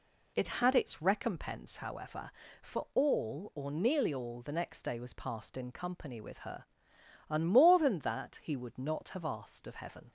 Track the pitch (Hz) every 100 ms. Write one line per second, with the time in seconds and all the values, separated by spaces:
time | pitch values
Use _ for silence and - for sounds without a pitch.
0 | _ _ _ - 190 - 247 254 - -
1 | 165 214 240 175 - 117 - - 113 113
2 | - - - - - - - - - 240
3 | 294 202 113 139 202 - 139 147 220 311
4 | 202 135 120 120 120 160 - - - 120
5 | 123 - 135 113 - 131 123 - 180 180
6 | 139 117 110 - 101 - - _ _ -
7 | - - - 156 165 220 330 359 302 180
8 | 123 117 123 - - 135 120 - 135 156
9 | - 180 165 110 107 - - - 98 92
10 | 117